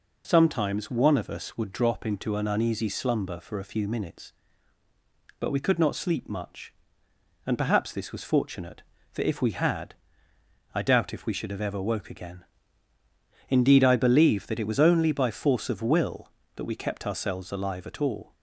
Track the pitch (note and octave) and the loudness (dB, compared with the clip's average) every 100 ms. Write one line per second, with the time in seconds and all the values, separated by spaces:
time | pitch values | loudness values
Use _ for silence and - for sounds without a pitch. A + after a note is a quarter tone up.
0 | _ _ - E3+ E3 C3 G2+ G2+ - A#2 | _ _ 2 4 6 2 -2 -2 -4 2
1 | C#3+ C#3 G2 F#2 - - G2+ - A#2 A2+ | 4 4 0 -6 -8 -6 -6 0 0 0
2 | A2+ G2+ G#2+ G#2 G#2+ G#2 A#2 A2 G#2+ - | -4 -4 -2 -2 0 0 0 0 -4 -2
3 | B2 A#2+ F#2+ F2+ - G2+ F#2+ A2 G2+ A#2 | -2 -2 -4 -8 -8 -10 -6 -4 -2 -4
4 | F2+ - - _ _ _ _ _ _ _ | -6 -12 -20 _ _ _ _ _ _ _
5 | _ _ - _ - C#3 C#3+ E3 D#3 - | _ _ -20 _ -4 -2 0 2 0 0
6 | - D#3+ - G2 F2+ - - _ _ _ | -4 -4 -4 -8 -8 -16 -20 _ _ _
7 | _ _ _ _ - A#2+ C3+ B2+ - - | _ _ _ _ -6 -2 0 0 0 -8
8 | - - - - - - F2 - - _ | -8 -12 0 0 0 -8 -10 -12 -20 _
9 | _ - D#3+ D3 A#2+ F#2+ D#3 F2+ D#2 - | _ -4 -2 0 -2 0 -2 -2 -8 -16
10 | _ _ _ _ _ _ _ G#2 G#2 B2+ | _ _ _ _ _ _ _ -4 2 2
11 | A2 G#2+ - G2+ G2+ G2 G#2 G2 G2 A2+ | 2 -6 -6 -6 -6 -4 -4 -2 -2 -4
12 | - F#2 F2 F2 - _ _ _ _ _ | -6 -12 -12 -14 -20 _ _ _ _ _
13 | _ _ _ _ _ B2+ B2 C3+ B2+ B2 | _ _ _ _ _ 4 8 8 8 4
14 | B2 B2+ D#3+ G#2 - A#2 G#2 A2 D#3+ E3+ | 4 6 6 2 -2 -4 -2 4 4 6
15 | D#3+ C#3+ B2 - D3 B2+ - G2 A2+ E3+ | 2 0 -2 0 0 0 -2 -2 0 0
16 | G#2 - - _ _ - A2+ A2 - - | 0 -6 -16 _ _ -10 -6 -4 -6 -4
17 | - G2 G#2 F#2 F2+ G2 G2 F#2 - - | -6 -4 -4 -6 -6 -6 -4 -6 -10 -4
18 | D3 G2 - _ | -4 -4 -12 _